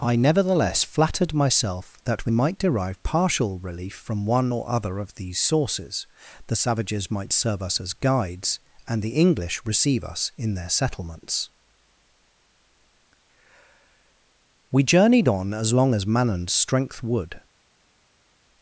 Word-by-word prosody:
I 120 0 +2
nevertheless 165 +8 +3
flattered 160 +3 0
myself 125 -11 +1
that - - -3
we 115 - -1
might 145 +11 +1
derive 95 - -1
partial 155 - 0
relief 90 +1 -10
from 105 -2 -6
one 125 +1 +1
or 120 -1 -5
other 105 -5 -3
of 105 -1 -10
these 90 -2 -6
sources: 150 - 0 0.4
the 115 - -1
savages 105 -3 -2
might 100 -3 -6
serve 105 -4 +1
us 95 0 0
as 90 0 -6
guides, 95 -9 -1 0.3
and 115 -2 -2
the 110 +4 -6
English 155 - +2
receive 115 +3 +2
us - - -4
in 110 -5 -4
their 90 -1 -9
settlements. 85 -7 -2 3.2
"We 135 +2 +4
journeyed 210 - +6
on 95 +1 -1
as 110 +1 0
long 130 -1 +4
as 100 -3 -2
Manon's 110 -5 0
strength 130 +7 +1
would 115 -8 -4
115 Hz, 130 wpm, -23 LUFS, 95-135 Hz, 3.2 s, journeyed